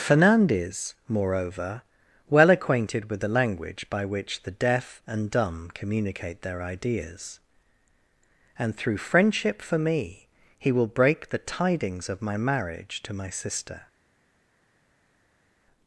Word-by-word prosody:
Fernand 190 +7 +7
is, 90 0 -3
moreover, 95 0 -3 0.5
well 155 +4 +10
acquainted 120 - +2
with 105 -2 -5
the 105 - -2
language 110 -7 -1
by 100 -1 -3
which 100 0 -5
the 95 - -8
deaf 125 +5 -1
and 110 -2 -4
dumb 85 -8 -2
communicate 100 -4 -5
their 90 -1 -7
ideas; 95 +6 -6 1.2
and 110 -2 -3
through 110 -4 -2
friendship 215 - +3
for 170 - -1
me 155 - -2 0.3
he 135 - +1
will 120 -2 +2
break 130 +8 +3
the - - -2
tidings 100 - -2
of 100 +1 -6
my 105 -1 -4
marriage 110 -8 -3
to 105 - -9
my 95 -1 -8
sister." - - -6
110 Hz, 125 wpm, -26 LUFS, 95-135 Hz, 1.2 s, well